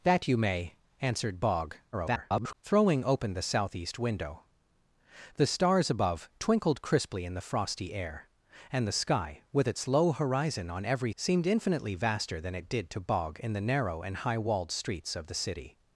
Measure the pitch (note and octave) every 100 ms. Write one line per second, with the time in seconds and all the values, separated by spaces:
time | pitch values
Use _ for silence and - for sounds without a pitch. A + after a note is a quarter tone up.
0 | F3+ F3+ - A#2+ G#2+ F2+ E2 - _ _
1 | C3 A2+ A#2 F2+ A#2 E2+ D#2 - _ -
2 | D#2+ - - G#2 A#2 - - G#3 G#3 C#3
3 | B2 C3+ A2 F#2 - A2+ G2 F2+ E2 -
4 | A#2+ G#2 D2+ - _ _ _ _ _ _
5 | _ - - - C#3 - F3+ F#3+ - A2+
6 | F#2+ E2 - _ - A3 E3+ C#3 - C#3+
7 | - G2 F2 F2+ - A#2+ G2 - F2+ G2+
8 | E2 D2+ - _ _ - - C3 G#2+ -
9 | - C3+ D#2 D2+ _ C#3+ B2+ - - C3+
10 | E3+ C#3+ C#3+ C3 D3+ A2 E2+ F2 G2+ C3
11 | B2 - - F3+ F3 A3 G#3+ D#3+ G#2+ F2+
12 | A2+ G#2+ - E2+ F2+ F#2 F2 A#2+ F#2 A2
13 | F2+ G2 D#2+ D2+ A#2 G#2 G#2+ C#3 G#2 E2
14 | F#2 F#2+ B2+ A2+ A2 G2+ E2+ - - F2
15 | - F2+ D#2 F#2 - E2 D2 _ _